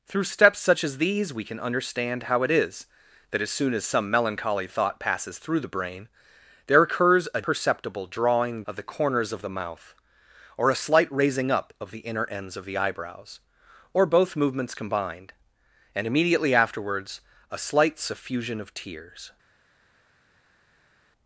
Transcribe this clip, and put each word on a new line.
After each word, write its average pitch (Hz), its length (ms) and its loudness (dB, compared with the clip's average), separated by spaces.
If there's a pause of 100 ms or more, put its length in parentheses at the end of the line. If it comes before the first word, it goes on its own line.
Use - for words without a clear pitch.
Through 196 200 -2
steps - 340 6
such - 240 4
as 139 140 -4
these 185 360 0
we 110 100 -6
can 113 160 -8
understand 120 640 -4
how 123 200 0
it 127 80 0
is, 120 340 0 (460)
that 104 100 -2
as 104 100 -2
soon 135 220 0
as 107 120 -2
some 104 260 0
melancholy 107 560 0
thought 98 320 -2
passes 95 380 -4
through 160 240 -4
the 110 60 -8
brain, 92 420 -8 (580)
there 147 160 8
occurs 180 500 2
a 113 80 -2
perceptible 104 640 -2
drawing 120 600 0
of 101 100 -10
the 101 60 -10
corners 123 500 0
of 98 100 -6
the 98 80 -6
mouth, 90 440 -10 (600)
or 123 140 4
a 123 60 0
slight 160 360 4
raising 135 380 2
up 120 300 0
of 101 100 -12
the 110 100 -12
inner 113 280 -4
ends 98 280 -8
of 95 80 -10
the 98 120 -6
eyebrows, 95 640 -6 (520)
or 185 140 4
both 175 300 4
movements 135 380 0
combined, 98 580 -4 (600)
and 104 120 -2
immediately 151 480 2
afterwards 101 680 0 (300)
a - 80 -6
slight 151 400 2
suffusion 117 640 -6
of 101 140 -12
tears. 85 580 -14 (1900)